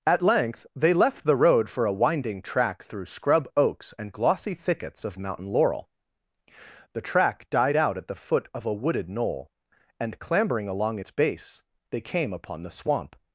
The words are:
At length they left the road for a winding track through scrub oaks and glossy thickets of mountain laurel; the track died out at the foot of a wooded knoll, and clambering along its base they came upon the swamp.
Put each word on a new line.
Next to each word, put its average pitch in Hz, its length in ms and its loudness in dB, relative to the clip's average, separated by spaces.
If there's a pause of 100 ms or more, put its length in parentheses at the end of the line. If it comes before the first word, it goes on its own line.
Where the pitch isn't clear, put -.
At 180 160 2
length 175 420 0 (100)
they 160 200 4
left 185 300 2
the 151 100 6
road 127 340 4
for 123 160 -2
a 104 80 2
winding 113 500 0
track 113 420 -2
through 98 200 -10
scrub 143 540 0
oaks 117 400 0
and 104 160 -10
glossy 175 400 0
thickets - 500 -6
of 101 140 -6
mountain 98 300 -8
laurel; 107 420 0 (1040)
the 113 80 -6
track - 480 0
died 139 260 2
out 135 240 0
at 90 80 -12
the - 80 -8
foot - 400 -2
of 110 100 -8
a 110 80 -2
wooded 107 360 -2
knoll, 92 420 -4 (480)
and 113 220 -6
clambering 156 480 -2
along 104 320 -2
its 95 120 -10
base - 520 -2 (300)
they 117 100 -4
came 143 320 -4
upon 82 280 -10
the 87 80 -10
swamp. 98 460 -4 (180)